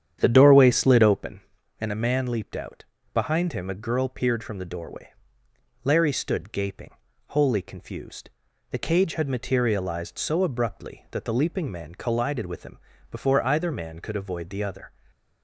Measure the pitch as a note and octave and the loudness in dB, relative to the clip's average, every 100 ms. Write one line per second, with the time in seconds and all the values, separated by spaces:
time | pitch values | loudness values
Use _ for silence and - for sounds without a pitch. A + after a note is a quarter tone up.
0 | _ _ A#2+ A#2+ C#3+ C#3+ C3 - C3 B2 | _ _ 4 8 10 10 8 6 4 6
1 | G#2+ G2 B1+ D2+ _ _ _ _ G#2+ G#2 | 6 4 -4 -14 _ _ _ _ -6 -2
2 | A2+ C3 B2 A#2+ - E2 B1+ - - _ | -2 -2 -2 -4 -4 -8 -10 -14 -20 _
3 | _ A2+ A2 D#3+ F3+ A2 F#2 F#2+ A2+ B2 | _ -4 0 -2 0 -4 -6 -6 -2 -2
4 | C3 - B2 A#2 - G2+ F2+ F2 E2 - | -2 -2 0 0 -4 -8 -6 -8 -8 -12
5 | - _ _ _ _ _ _ _ C3 D#3+ | -16 _ _ _ _ _ _ _ 0 2
6 | D#3+ - - G2+ D2 - G2+ - - - | 2 -2 -4 -4 -4 -4 -4 -6 -20 -20
7 | _ _ _ D3+ C#3+ G#2+ - F2+ - F2 | _ _ _ 0 2 0 -2 -14 -10 -10
8 | B1+ - - _ _ _ _ C3 - E3+ | -10 -16 -20 _ _ _ _ -6 0 2
9 | F#3 - C#3+ B2+ - B2+ A#2+ G2+ F#2 E2+ | 2 -2 -2 -4 0 0 2 0 -2 -4
10 | E2+ - - E3 F#3 A#2+ A#2 - - - | -6 -8 -4 -2 -2 -2 -4 -4 -14 -14
11 | _ G#2+ - A2+ E3 - D3 F2 D#2+ F2 | _ -6 -2 -2 -2 -4 -6 -8 -10 -8
12 | - A#2 B2+ C#3 F2+ E2+ - - - _ | -4 -2 -2 -4 -6 -8 -10 -18 -20 _
13 | - - C3+ C3+ B2+ D3 E3+ B2 E2 D#2+ | -14 -4 0 2 2 -2 -2 -6 -8 -10
14 | - G2+ G2 F2 F2 G2 G2+ - - _ | -6 -6 -4 -6 -6 -4 -6 -6 -18 _
15 | _ _ _ _ | _ _ _ _